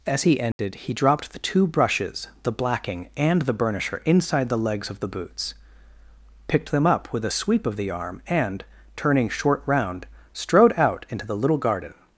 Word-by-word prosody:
As 135 0 +1
he 160 -6 +5
ended, 110 -5 -4
he 125 - -7
dropped 140 +2 +2
the - - -14
two 190 +1 +2
brushes, 165 - 0
the 120 - -2
blacking, 110 -7 -4
and 160 +4 +2
the 130 -3 0
burnisher 110 -4 -2
inside 160 -6 +3
the 120 - 0
legs 105 -3 -2
of 100 0 -11
the 105 - -4
boots, 95 -3 -7 0.9
picked - - 0
them 145 +3 +3
up 175 - +1
with 115 -2 -3
a 110 - -2
sweep 215 - 0
of 110 -3 -2
the 100 -2 -4
arm, 90 +1 -8
and, 105 - -1 0.3
turning 135 -6 +2
short 145 +4 0
round, 110 -11 -1 0.3
strode - - +6
out - - +2
into - - -7
the 105 -2 -4
little 140 +8 +2
garden. 110 -9 -2
120 Hz, 185 wpm, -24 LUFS, 105-145 Hz, 0.9 s, strode